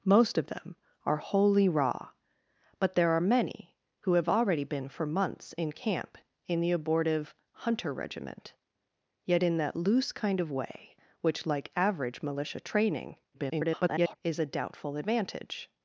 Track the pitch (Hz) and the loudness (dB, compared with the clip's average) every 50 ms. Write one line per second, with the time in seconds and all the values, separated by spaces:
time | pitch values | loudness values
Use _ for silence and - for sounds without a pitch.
0 | _ 190 190 220 240 - - 170 143 - - - - - 170 _ _ _ _ _ | _ 6 6 6 6 6 2 -2 -2 -2 -8 -10 -10 -14 -18 _ _ _ _ _
1 | _ 143 151 151 - - - 196 202 208 202 202 196 185 156 151 139 123 - - | _ -2 -2 -2 -2 0 2 4 4 6 6 6 4 4 4 2 2 2 0 -4
2 | - - _ _ _ _ _ _ _ _ _ _ _ _ _ _ 196 185 - 180 | -8 -14 _ _ _ _ _ _ _ _ _ _ _ _ _ _ -2 0 2 2
3 | 170 165 165 165 175 196 233 262 196 139 - - - _ _ _ _ _ _ _ | 4 4 4 4 4 4 2 2 2 0 -4 -10 -16 _ _ _ _ _ _ _
4 | - 190 175 175 160 175 175 220 240 208 175 147 143 139 156 139 131 135 - - | 0 2 2 2 4 4 2 2 2 2 0 0 -2 -4 -4 -6 -6 -8 -6 -4
5 | 165 147 151 190 196 131 - - - - - - 170 151 143 - - 220 185 127 | -4 -2 0 0 0 0 -2 -8 -14 -12 -6 -4 -4 -4 -4 -4 -4 -2 -2 -2
6 | - - - - _ _ _ _ _ - 175 165 170 175 175 165 151 160 160 165 | -4 -8 -16 -20 _ _ _ _ _ -2 0 0 2 2 0 0 2 2 2 2
7 | 160 160 156 156 151 - - _ _ _ _ - - 233 233 226 - 160 131 - | 2 2 0 0 -2 -6 -14 _ _ _ _ -6 -2 -2 -2 0 -2 -6 -4 -4
8 | - - - - 69 67 - - _ - - _ _ _ _ _ _ _ _ _ | -6 -8 -8 -10 -10 -10 -12 -14 _ -20 -20 _ _ _ _ _ _ _ _ _
9 | _ _ _ _ _ - 175 170 180 170 170 165 156 143 - - 175 190 226 254 | _ _ _ _ _ 0 0 2 2 2 2 2 0 0 -2 -2 0 2 2 2
10 | 254 - - - - 202 196 185 175 156 143 131 120 - - - - - _ _ | 0 -2 -6 -4 -2 0 0 0 -2 -2 -2 -4 -6 -6 -10 -18 -18 -20 _ _
11 | _ _ _ _ - 165 156 - - 180 147 143 - - _ 180 180 208 196 156 | _ _ _ _ 0 0 0 0 -2 -2 -2 -2 -2 -4 _ 0 0 0 0 0
12 | 135 120 - - - 143 139 143 151 - - - _ - - 208 220 214 160 120 | -4 -4 -4 -4 -6 -4 -4 -4 -6 -6 -8 -10 _ -2 0 0 2 2 0 -2
13 | 64 - - _ _ _ _ - 143 135 143 156 156 165 160 - 180 175 - 185 | -6 -8 -14 _ _ _ _ -8 -6 -4 -2 -2 0 -2 0 0 0 0 2 0
14 | 175 - - _ _ 170 151 165 156 139 - 147 127 - - - - 147 143 147 | 0 0 -2 _ _ -4 -2 -2 -4 -4 -2 -6 -6 -6 -8 -10 -8 -6 -6 -4
15 | - 202 233 240 190 - - - - _ - - - _ _ _ | -2 -2 -2 -2 -2 -4 -8 -12 -10 _ -12 -14 -14 _ _ _